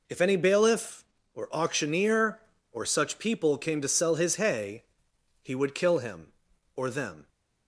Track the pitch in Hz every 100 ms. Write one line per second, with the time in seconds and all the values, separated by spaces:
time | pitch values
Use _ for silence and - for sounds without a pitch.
0 | _ 123 180 196 185 202 220 220 - -
1 | _ _ _ - 104 151 - - 151 165
2 | 208 220 220 220 _ _ _ 117 107 -
3 | 143 - 214 226 156 143 160 151 139 -
4 | 165 156 175 165 214 123 101 110 _ _
5 | _ _ _ _ - 127 139 - 180 170
6 | 117 87 80 _ _ _ _ - 131 123
7 | 117 76 - _ _ _